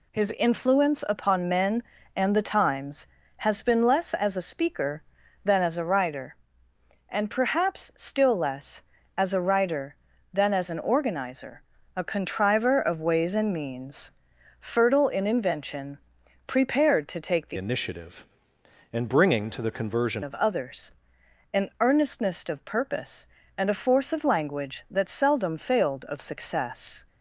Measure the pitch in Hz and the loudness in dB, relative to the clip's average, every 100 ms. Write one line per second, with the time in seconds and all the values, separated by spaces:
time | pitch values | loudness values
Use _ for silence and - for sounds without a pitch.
0 | _ 220 202 - 240 240 254 269 285 294 | _ -2 -2 2 0 2 2 4 4 2
1 | - 208 - 185 175 180 196 226 - - | 0 0 2 2 2 2 2 -2 -6 -20
2 | - - 196 208 208 214 170 139 139 147 | -10 -2 2 2 2 2 2 0 -6 -8
3 | - _ _ - 214 208 - 233 233 285 | -10 _ _ -4 -2 0 2 4 4 2
4 | 339 - 208 196 - - 330 - 143 151 | 0 -2 -2 0 -4 -2 -4 -2 -6 -6
5 | _ _ - _ 202 196 175 170 165 196 | _ _ -20 _ 2 2 2 0 0 2
6 | 175 143 131 - _ _ _ _ _ _ | 2 -4 -10 -16 _ _ _ _ _ _
7 | _ 208 208 254 254 320 370 - - - | _ -4 -2 -2 0 2 0 -2 -6 -2
8 | - - 269 202 147 135 - - _ _ | -2 2 4 4 0 -2 -4 -6 _ _
9 | _ - 190 190 180 196 190 151 135 - | _ -2 0 2 2 2 2 -2 -6 -14
10 | _ _ _ 190 202 190 180 165 - 269 | _ _ _ 0 2 2 0 -2 0 0
11 | 269 160 123 127 113 117 _ _ _ - | 0 -4 -6 -10 -16 -16 _ _ _ -8
12 | 180 202 185 - 202 214 240 269 - 165 | -4 -2 -2 2 2 4 4 2 0 0
13 | 160 165 170 214 214 170 143 127 131 - | 2 2 2 0 0 -2 -6 -8 -6 -4
14 | - _ _ _ - _ - 240 240 277 | -4 _ _ _ -20 _ -4 2 4 4
15 | 285 196 196 240 196 151 - 143 139 143 | 2 2 0 0 0 -2 -6 -8 -10 -14
16 | _ _ _ _ - 262 262 254 302 185 | _ _ _ _ -2 0 2 4 4 4
17 | 147 170 - 175 - - 95 120 - 85 | 0 -8 -2 -2 -2 -6 -2 -2 -4 -8
18 | 85 - - _ _ _ _ _ _ 117 | -12 -18 -20 _ _ _ _ _ _ -6
19 | 120 131 190 117 107 107 113 - 110 117 | 2 4 6 4 -2 -4 -6 -4 -4 -2
20 | 120 113 139 - 214 180 123 - - - | -2 -2 -8 -2 -2 -2 -6 -4 -4 -6
21 | _ _ _ _ _ 196 196 _ 240 294 | _ _ _ _ _ -2 -2 _ 2 4
22 | 294 - 202 170 - 147 - 220 277 - | 2 0 -2 -2 -4 -8 -4 -4 -2 -6
23 | - - - _ _ - 196 196 - 262 | -4 -8 -8 _ _ -4 -2 0 2 2
24 | 269 320 302 180 151 143 139 - - 185 | 2 0 0 0 0 -6 -6 -10 -6 -2
25 | 185 - 277 294 185 160 - 254 160 139 | 0 2 2 2 0 -4 0 2 2 0
26 | - 143 - 147 - 165 123 - - - | -8 -6 -6 -4 -4 -2 -4 -2 -4 -4
27 | - _ | -10 _